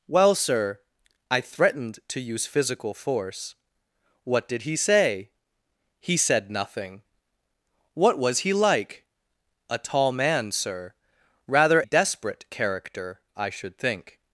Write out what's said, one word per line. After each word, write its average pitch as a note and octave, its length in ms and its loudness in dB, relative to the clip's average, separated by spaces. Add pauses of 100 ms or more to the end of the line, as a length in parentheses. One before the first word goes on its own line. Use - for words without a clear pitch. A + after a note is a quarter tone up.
"Well, F#3+ 280 6
sir, G#2+ 440 -2 (500)
I B2+ 120 2
threatened D3+ 640 -2
to - 120 -8
use A#2 280 -6
physical B2 460 -2
force." G2+ 600 -6 (680)
"What B2 240 0
did A#2+ 160 -6
he D#3 120 -4
say?" D3+ 540 2 (720)
"He F3+ 180 0
said A2 320 0
nothing." G2 540 -6 (880)
"What F#3 240 4
was B2 220 0
he F#3+ 120 0
like?" G3 540 0 (640)
"A A#2+ 80 -4
tall C3+ 340 0
man, B2+ 400 -2
sir. F#2 420 -8 (520)
Rather D#3 360 6
desperate - 680 -2
character, F#2+ 720 -6 (160)
I G2+ 140 -6
should - 260 -14
think." - 440 -6 (140)